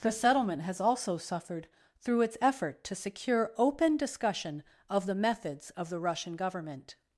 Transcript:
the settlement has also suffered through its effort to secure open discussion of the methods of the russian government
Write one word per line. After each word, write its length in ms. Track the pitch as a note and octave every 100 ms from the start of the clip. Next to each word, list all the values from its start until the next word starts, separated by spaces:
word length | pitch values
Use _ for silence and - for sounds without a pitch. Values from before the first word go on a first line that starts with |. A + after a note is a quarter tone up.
the 100 | A3+
settlement 520 | A3 A#3+ C4+ A3 D#3
has 180 | E3+ F3+
also 360 | G#3 B3 - E3+
suffered 500 | - E3+ - E3+ - _ _ _
through 220 | - A#3
its 160 | A3+ -
effort 460 | C4 C4+ D#3+ C3+
to 100 | -
secure 580 | F#3+ G3+ - - A#3 A3 -
open 400 | B3+ C#4+ E4 D4+
discussion 680 | C#4 - A3 F#3 E3 D3 - _ _
of 180 | G3+ F#3+
the 80 |
methods 560 | G3 A3 A3+ D#3+ C#3+ -
of 180 | - E3
the 100 | F3
russian 380 | F3 D#3+ F3 E3+
government 580 | F#3 F#3 D#3 C3+ - - _